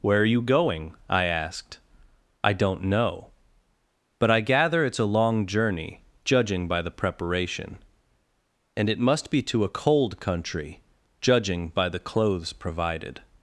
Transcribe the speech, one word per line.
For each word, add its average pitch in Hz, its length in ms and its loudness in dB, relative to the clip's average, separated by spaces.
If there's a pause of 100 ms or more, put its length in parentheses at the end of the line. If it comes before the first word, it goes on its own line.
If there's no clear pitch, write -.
"Where 101 200 4
are 107 40 4
you 120 160 2
going?" 120 540 0 (140)
I 92 160 2
asked. 80 540 -6 (640)
"I 104 100 4
don't 95 300 0
know. 98 480 0 (880)
But 113 120 4
I 113 100 4
gather 156 420 2
it's 127 160 -2
a 117 60 2
long 110 400 2
journey, 95 580 -2 (220)
judging 101 420 2
by 85 140 0
the 85 100 -6
preparation. 87 880 -4 (960)
And 107 140 0
it 104 100 -2
must 131 320 0
be 147 120 2
to 110 200 0
a 95 60 0
cold 135 520 0
country, 85 640 -6 (400)
judging 98 480 0
by 92 200 -2
the 87 100 -6
clothes 98 540 -2
provided." 82 680 -6 (220)